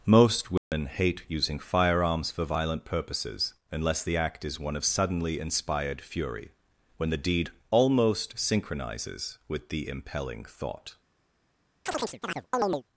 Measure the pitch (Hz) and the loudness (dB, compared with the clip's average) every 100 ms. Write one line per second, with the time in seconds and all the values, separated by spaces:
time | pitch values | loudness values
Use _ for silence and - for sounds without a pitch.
0 | - 110 120 - - 90 _ 78 71 - | 10 10 10 6 -2 -4 _ -4 -4 0
1 | 92 87 - 80 - 76 - 92 90 87 | 0 0 -6 -4 -2 -4 0 2 4 4
2 | 85 80 78 - 76 80 80 80 - 85 | 2 0 -2 -4 -2 0 0 -4 -4 -4
3 | - - 57 52 - _ _ 78 80 80 | -4 -6 -6 -6 -6 _ _ -2 0 0
4 | - 82 80 - 76 73 73 73 - - | 0 0 0 -2 -8 -6 -6 -2 -2 0
5 | 95 87 82 78 80 - - 73 71 69 | 0 0 -2 -2 -4 -4 -2 -2 -2 -6
6 | - 87 69 55 - _ _ _ _ _ | -8 -6 -4 -6 -12 _ _ _ _ _
7 | 80 78 90 87 82 - _ 113 131 131 | -2 0 0 0 0 -6 _ 4 6 4
8 | 113 101 - - - 107 - 73 60 57 | 4 0 -6 -6 0 0 0 -8 -6 -8
9 | - 50 - - _ 76 - 80 69 69 | -10 -10 -12 -14 _ -6 -4 -6 -6 -8
10 | - 76 65 57 - - 62 50 - - | -8 -6 -6 -8 -14 -8 -8 -8 -16 -20
11 | _ _ _ _ _ _ _ _ - 320 | _ _ _ _ _ _ _ _ -8 -4
12 | 220 - 233 160 - 247 202 151 - | -6 -6 -6 -8 -2 0 2 0 -4